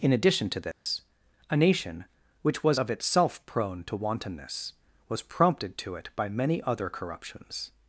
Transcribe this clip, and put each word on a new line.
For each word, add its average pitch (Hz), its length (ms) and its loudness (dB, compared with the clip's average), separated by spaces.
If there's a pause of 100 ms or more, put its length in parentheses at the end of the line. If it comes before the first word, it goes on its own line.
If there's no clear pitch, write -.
In 143 100 6
addition 120 380 4
to 92 100 -4
this, - 440 -6 (480)
a 151 80 2
nation 147 480 2 (360)
which - 200 0
was 147 160 4
of 123 160 0
itself - 540 2
prone 92 400 -2
to - 100 -4
wantonness, 104 800 -6 (340)
was - 160 -6
prompted 160 560 0
to 92 160 -8
it 82 220 -12
by 107 100 -2
many 127 360 0
other 104 260 -2
corruptions. - 800 -10 (180)